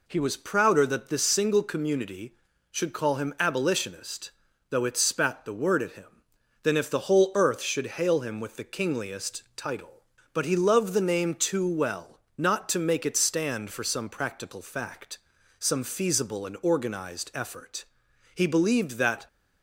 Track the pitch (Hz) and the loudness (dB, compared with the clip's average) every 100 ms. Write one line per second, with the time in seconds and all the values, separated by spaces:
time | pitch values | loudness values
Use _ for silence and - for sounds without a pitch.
0 | _ 175 139 - - 202 214 160 139 135 | _ 0 0 -2 -2 4 6 6 4 0
1 | - 143 - - 151 - 208 160 151 143 | -2 0 2 2 4 2 2 -4 -2 -2
2 | 101 92 117 _ _ _ _ - 170 - | -4 -8 -12 _ _ _ _ -4 -4 0
3 | 151 139 143 - 175 131 143 185 - 82 | 0 0 -4 0 0 2 2 0 -2 -10
4 | - - - _ _ _ _ 127 123 - | -14 -12 -14 _ _ _ _ 0 0 0
5 | - - 143 - - 104 165 175 107 - | 0 2 0 0 -10 -2 2 2 0 -8
6 | 92 _ _ _ _ _ 156 151 147 139 | -20 _ _ _ _ _ 2 2 0 -2
7 | - 190 190 202 165 117 - - 135 - | 4 6 6 4 2 2 -2 -4 -4 -2
8 | 175 160 123 107 110 - 110 - 190 127 | 2 2 0 -6 -8 -10 -12 -4 -2 -2
9 | 101 98 - - _ - 151 117 - - | -4 -8 -8 -10 _ -10 -6 -6 -10 -20
10 | _ _ _ 160 147 180 185 233 202 196 | _ _ _ -4 0 2 6 4 4 0
11 | 180 175 170 160 - 190 180 165 131 95 | 2 2 0 0 -2 0 0 2 0 -2
12 | - - _ - 175 214 - 185 165 160 | -10 -20 _ -2 0 0 0 -2 2 0
13 | 147 - - 160 156 117 104 - 110 131 | 0 0 0 0 -2 -4 -6 -6 -4 -4
14 | 110 - 135 - 110 95 - 135 113 - | -6 -6 -6 -6 -14 -14 -10 -8 -8 -12
15 | - - _ _ _ _ - 143 123 - | -18 -18 _ _ _ _ -2 -2 -4 -4
16 | 190 139 113 104 98 98 170 160 117 101 | 0 0 -2 -4 -6 -2 0 2 0 -6
17 | 92 87 - 139 120 - - - - _ | -8 -10 -10 -8 -8 -10 -14 -14 -14 _
18 | _ _ _ - 180 165 185 240 165 117 | _ _ _ -2 2 4 4 2 0 0
19 | 123 - - _ _ _ | 0 0 -10 _ _ _